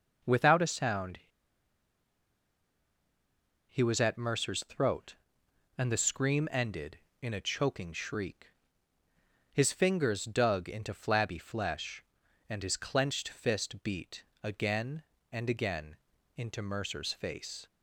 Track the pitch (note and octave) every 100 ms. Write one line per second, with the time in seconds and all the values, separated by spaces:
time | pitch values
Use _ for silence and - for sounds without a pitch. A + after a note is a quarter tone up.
0 | _ _ - B2 D3+ E3 E3+ - B2+ G2+
1 | F#2 F2+ _ _ _ _ _ _ _ _
2 | _ _ _ _ _ _ _ _ _ _
3 | _ _ _ _ _ _ _ - A#2+ A2+
4 | A2+ A2+ A#2 A2+ - F#2+ - - C3 E2
5 | - - _ _ _ _ _ - B2 A2+
6 | - - C3+ C#3+ D#3 C3 A#2 F#2+ D2 -
7 | _ _ B2 G2+ - - C#3 - F2 D#2+
8 | - A2 F#2 - - _ _ _ _ _
9 | _ _ _ _ _ - C3+ - F#3 F#3+
10 | C3 G2+ A2+ A#2 A#2+ G2 F2 G#2+ G#2+ G2+
11 | - G#2+ G#2+ F2 - A2+ F#2+ D2 - -
12 | _ _ _ _ _ G#2 F#2 - - C3+
13 | C#3 - - - B2 G#2 - G#2 - F#2
14 | - - _ _ G#2+ G#2 G#2 G#2+ A#2+ D#3
15 | - _ _ A#2 A#2 A#2+ G#2 E2 D2+ D#2
16 | _ _ _ - A2+ A#2 G2+ G2 F#2+ D2
17 | - - F#2+ - - - - _